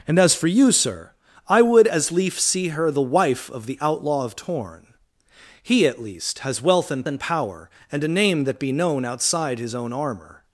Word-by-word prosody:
And 160 +5 +2
as 180 -3 +7
for 170 -2 -1
you, 250 +8 +5
sir, - - +1 0.4
I 230 - +6
would 235 -1 +7
as 160 -4 0
lief 180 +1 -1
see 185 -1 +2
her 160 0 -1
the 140 -1 -1
wife 135 -2 0
of 125 -4 -13
the 135 - -8
Outlaw 150 -2 -2
of 115 - -11
Torn. 110 - -9 0.8
He, 245 +1 +3
at - - -1
least, 100 -7 -7
has 130 -4 -5
wealth 180 +1 +2
and 135 -4 -6
and 140 -3 -6
power, 105 - -5 0.2
and 145 +1 -5
a 155 - -1
name 175 -4 +2
that 135 - -4
be 140 -2 -4
known 145 -3 -1
outside 125 +2 -1
his 120 0 -8
own 120 -1 -7
armor. 130 - -8
150 Hz, 205 wpm, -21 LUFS, 125-175 Hz, 0.8 s, as